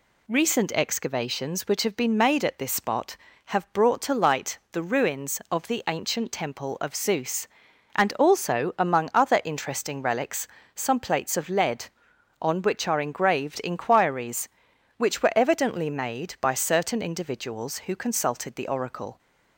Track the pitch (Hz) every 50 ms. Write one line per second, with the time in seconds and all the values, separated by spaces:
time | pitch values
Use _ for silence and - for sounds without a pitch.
0 | _ _ _ _ _ - 220 277 320 330 - 247 214 - - - 151 - - -
1 | - 147 135 123 120 120 - - 131 143 170 185 - - 202 - - 226 202 -
2 | 240 226 220 214 220 262 302 285 196 156 - - 135 127 - - _ 131 110 120
3 | - - - _ - - - _ _ - - 196 - _ _ 196 220 240 - -
4 | - - 277 240 180 147 135 127 - - - - _ _ - 170 165 175 233 277
5 | 254 170 139 135 143 139 - - - _ 175 165 - - 240 226 - - 160 160
6 | - - - 233 233 - - - 175 147 139 - 139 135 - - - 143 - -
7 | - 214 196 147 127 - - - - _ _ _ _ _ _ _ _ _ _ -
8 | 202 202 - - 285 339 392 - - - 127 117 135 175 - - 185 180 175 165
9 | 160 - - 226 269 - 233 202 - 160 151 143 - - 135 - - - 143 139
10 | 131 127 117 120 143 - - - - - - - - _ _ - - - 262 247
11 | - - 170 143 - - - 175 151 - 185 196 180 135 120 117 - - _ _
12 | _ _ _ _ _ _ _ _ - 160 160 185 185 202 - - - 180 160 151
13 | 147 147 143 - 185 190 175 139 139 147 - - - 175 175 175 - - 233 226
14 | 190 151 135 127 120 120 120 - - - _ _ _ _ _ _ _ _ _ _
15 | 233 202 - - - 226 - - 247 277 330 - 277 233 - 170 160 151 143 139
16 | 127 120 117 123 160 180 - _ - 131 131 - - - 165 165 180 - 240 226
17 | 185 170 165 175 175 147 127 - - 127 113 110 113 143 - - - - 185 -
18 | - 240 226 - - 135 120 - - - - - - - 135 131 127 123 - -
19 | - 101 - _ _ _ _ _ _ _ _